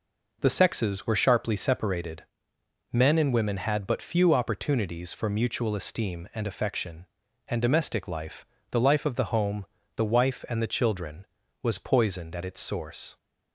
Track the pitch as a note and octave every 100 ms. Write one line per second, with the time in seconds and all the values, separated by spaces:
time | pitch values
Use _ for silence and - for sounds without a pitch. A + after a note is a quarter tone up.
0 | _ _ _ _ C3+ - F3+ - G#2+ G2
1 | - G#2+ - A#2+ - G#2 - B2+ G#2 F2
2 | E2 D#2+ - _ _ _ _ _ _ A#2+
3 | C3 D#3+ C#3+ A#2+ G#2+ G2+ - G#2+ G2+ A2+
4 | - F3 F3+ C3+ - G#2 - G#2+ F#2+ E2+
5 | F2 - G#2+ G#2 A#2+ - A2+ G#2 - -
6 | G#2 F2 F2+ A2+ G2+ - G#2 - F2 E2
7 | F2+ _ _ _ - A#2+ A#2+ D#3 - G#2
8 | - D#2+ D#2+ - - _ _ B2 B2+ D3
9 | D3 B2 A2+ A2+ G2+ G#2 - _ _ -
10 | A2 A#2 C3 - - A2+ A2+ - A#2 F#2
11 | D#2+ D#2+ - _ _ _ A#2+ - - B2+
12 | A2 F2+ E2 F2 F#2 - - F#2+ D#2 -
13 | - - _ _ _